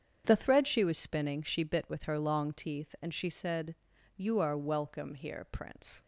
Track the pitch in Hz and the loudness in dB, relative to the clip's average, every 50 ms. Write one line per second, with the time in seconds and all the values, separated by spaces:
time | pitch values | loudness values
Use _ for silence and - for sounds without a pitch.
0 | _ _ _ _ - - 220 - - - 262 285 269 - - 233 202 170 160 - | _ _ _ _ 6 6 6 6 8 6 6 6 6 4 2 2 2 2 2 0
1 | - - - 151 147 143 143 147 151 - - - 160 156 - 165 - - 156 156 | 0 0 0 0 0 0 -2 -4 -4 -4 -2 -2 0 0 0 -2 0 -2 -6 -6
2 | - - 151 151 151 151 151 151 147 147 151 - - 160 147 143 160 _ - - | -2 -2 -2 0 0 2 2 2 0 -2 -4 -6 -6 -6 -6 -6 -8 _ -12 -8
3 | - 170 160 - - 175 - - - 175 170 165 160 160 165 _ _ _ _ _ | -8 -6 -4 -4 -4 -4 -4 -4 -4 -2 -2 -2 -4 -6 -10 _ _ _ _ _
4 | - _ _ - 185 214 226 214 170 147 147 147 143 147 156 151 147 147 - 147 | -20 _ _ -6 -2 0 2 2 2 2 0 0 0 0 0 0 0 -2 -6 -8
5 | 147 143 - 131 143 143 - - - _ - - - - - - - - - - | -8 -8 -8 -8 -8 -8 -8 -8 -10 _ -8 -8 -8 -10 -14 -14 -14 -16 -16 -16
6 | _ | _